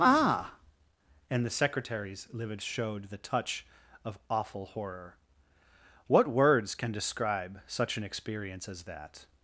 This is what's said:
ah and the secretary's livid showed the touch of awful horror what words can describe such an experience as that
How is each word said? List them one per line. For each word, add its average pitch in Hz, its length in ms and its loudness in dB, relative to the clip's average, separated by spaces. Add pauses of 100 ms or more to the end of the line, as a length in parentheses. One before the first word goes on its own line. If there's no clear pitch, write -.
ah 254 540 4 (720)
and 123 160 2
the 117 40 -2
secretary's 110 800 -2
livid 110 300 -8
showed 104 520 -6
the 104 60 -10
touch - 500 -4 (380)
of 107 140 -8 (100)
awful 104 380 -2
horror 90 500 -10 (920)
what 160 200 8
words 127 480 6
can 117 180 -4
describe 98 760 -4
such - 300 -2
an 110 60 -4
experience 101 680 -8
as 87 140 -10
that 76 420 -14 (180)